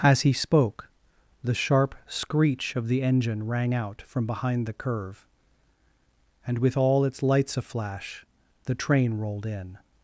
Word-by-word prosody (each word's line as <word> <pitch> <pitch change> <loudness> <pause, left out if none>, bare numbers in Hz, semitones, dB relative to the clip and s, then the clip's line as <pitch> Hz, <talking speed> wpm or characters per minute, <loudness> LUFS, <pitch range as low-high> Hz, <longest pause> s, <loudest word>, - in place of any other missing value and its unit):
As 140 -3 +8
he 140 - +5
spoke 130 -3 +2 0.5
the 125 - 0
sharp 135 +3 +3
screech 150 -4 0
of 120 -3 -3
the 125 +2 +1
engine 120 -4 +1
rang 120 +1 -1
out 110 -3 -4
from 125 -4 -3
behind 120 +1 -2
the 110 - -7
curve, 105 -5 -6 1.2
and 120 -1 -1
with 130 +1 +2
all 135 +1 +4
its 135 -1 -2
lights 135 0 +2
aflash 105 -6 -7 0.4
the 130 - -2
train 125 -4 +2
rolled 105 -1 -6
in. 95 -3 -8
125 Hz, 150 wpm, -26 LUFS, 110-135 Hz, 1.2 s, As